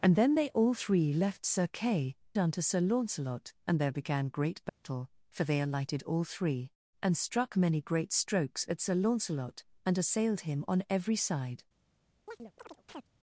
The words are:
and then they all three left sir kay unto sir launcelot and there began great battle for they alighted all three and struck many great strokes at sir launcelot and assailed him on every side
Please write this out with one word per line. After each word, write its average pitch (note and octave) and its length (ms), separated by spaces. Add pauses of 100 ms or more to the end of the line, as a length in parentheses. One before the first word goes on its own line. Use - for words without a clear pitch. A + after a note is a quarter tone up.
and F#3 120
then B3 200
they D4+ 140
all A3+ 240
three F3 420
left F#3+ 320
sir F3+ 220
kay E3 480 (220)
unto F3 240
sir F3+ 180
launcelot F3+ 760 (140)
and E3+ 120
there C#3+ 120
began C#3 360
great D3 360
battle - 440 (220)
for - 140
they D3 160
alighted C#3 420
all E3+ 220
three C3+ 480 (300)
and F3 140
struck - 400
many E3+ 240
great D#3+ 320
strokes - 560
at F3 120
sir F#3 160
launcelot F#3 680 (240)
and F#3 120
assailed A3 420
him D3 280
on F#3 220
every F#3+ 260
side C3 480 (1700)